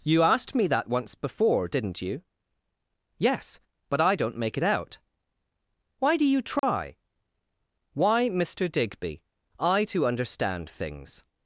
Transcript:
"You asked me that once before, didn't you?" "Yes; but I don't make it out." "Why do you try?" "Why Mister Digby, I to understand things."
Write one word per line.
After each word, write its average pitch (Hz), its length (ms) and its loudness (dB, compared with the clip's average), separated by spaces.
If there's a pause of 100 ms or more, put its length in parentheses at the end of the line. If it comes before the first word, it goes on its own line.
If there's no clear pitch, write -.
"You 160 200 4
asked 208 320 0
me 233 120 4
that 120 220 0
once 123 240 -2
before, 135 540 0
didn't 107 340 -2
you?" 101 220 -4 (960)
"Yes; - 400 -2 (280)
but 143 140 0
I 185 140 4
don't 123 220 -2
make 113 200 -2
it 139 60 -2
out." 170 340 -2 (1000)
"Why 302 180 2
do 302 80 4
you 269 160 4
try?" 127 540 -2 (960)
"Why 220 340 2
Mister 180 400 0
Digby, 104 540 -4 (380)
I 185 260 2
to 170 220 0
understand 113 600 -2
things." 73 560 -10 (220)